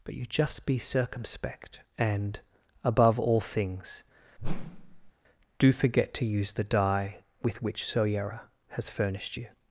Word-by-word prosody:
But - - -10
you 125 - -7
just 150 +6 0
be 135 -2 +1
circumspect 125 -2 -2 0.2
and, 105 -2 -1 0.4
above 115 -1 +6
all 115 -2 +4
things, 95 -2 -4 1.6
do 135 - +9
forget 130 -2 +2
to 130 - 0
use 105 -1 -1
the 110 - -1
dye 100 -1 +1 0.2
with 115 0 -2
which 105 -3 -3
Soyera 105 -1 0 0.3
has - - -3
furnished 100 0 -2
you. - - -7
110 Hz, 130 wpm, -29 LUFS, 100-120 Hz, 1.6 s, do